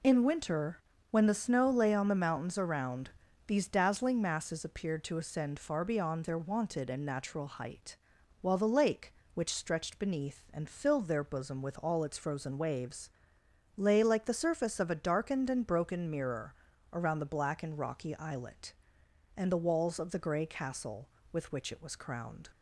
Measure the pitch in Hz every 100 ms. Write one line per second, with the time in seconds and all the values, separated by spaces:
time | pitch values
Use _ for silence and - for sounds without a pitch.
0 | 269 254 247 330 - 156 151 170 _ _
1 | _ 220 214 208 - 247 262 247 214 208
2 | 202 196 170 156 175 185 180 147 127 127
3 | 131 - - _ - 202 185 196 185 202
4 | 254 247 190 156 - 160 156 - 165 160
5 | - 165 160 160 147 147 - 151 185 220
6 | 165 165 160 165 165 220 214 156 127 131
7 | 143 135 - 160 143 - 117 110 - -
8 | _ _ _ _ 180 185 220 254 269 -
9 | - _ _ - 170 - - 165 - -
10 | 196 165 143 - - 151 151 - 285 294
11 | 170 151 143 139 131 135 135 - 160 170
12 | 151 - 160 143 135 139 160 135 123 -
13 | - _ _ _ _ _ _ - 202 208
14 | 226 220 233 226 330 330 226 - 175 156
15 | 170 180 - 269 262 254 226 170 170 175
16 | 170 147 131 117 110 - - _ _ 175
17 | 175 156 143 156 143 156 165 151 123 -
18 | 160 - 156 135 123 - - _ _ _
19 | _ _ _ - 185 180 170 165 170 170
20 | 175 180 165 151 156 - 135 - 120 104
21 | 131 _ - 170 - 139 - - 156 -
22 | - 120 113 104 - _